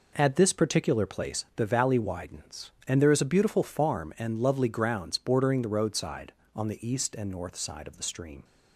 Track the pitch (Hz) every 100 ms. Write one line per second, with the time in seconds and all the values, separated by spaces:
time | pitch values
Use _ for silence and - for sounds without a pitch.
0 | _ - 143 135 190 - 160 165 - 117
1 | 98 - 73 - - - 107 117 131 127
2 | 98 87 - 73 - - - _ - 131
3 | 143 147 139 180 208 202 - - 151 107
4 | 78 - 113 113 127 139 127 107 110 110
5 | 87 - - 127 131 131 113 104 110 -
6 | 85 67 71 _ _ 113 107 101 117 131
7 | - 117 101 92 87 - - 76 76 -
8 | - - 82 69 - _ _